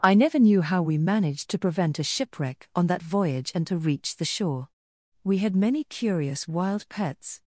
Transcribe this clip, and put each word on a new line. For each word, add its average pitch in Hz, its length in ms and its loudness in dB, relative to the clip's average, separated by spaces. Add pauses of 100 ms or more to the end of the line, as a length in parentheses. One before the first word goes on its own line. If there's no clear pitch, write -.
I 254 120 6
never 294 240 4
knew 208 240 6
how 175 180 0
we 160 160 0
managed 165 540 0
to 202 80 -2
prevent 165 400 0
a 156 40 -4
shipwreck - 720 -6
on 175 120 2
that 175 160 -2
voyage 160 500 -2
and 165 140 -2
to 185 100 -2
reach 160 380 -2
the 170 100 -6
shore. 139 440 -4 (540)
We 190 140 0
had 196 180 0
many 240 280 2
curious 160 640 -4
wild 185 420 -4
pets. - 520 -8 (180)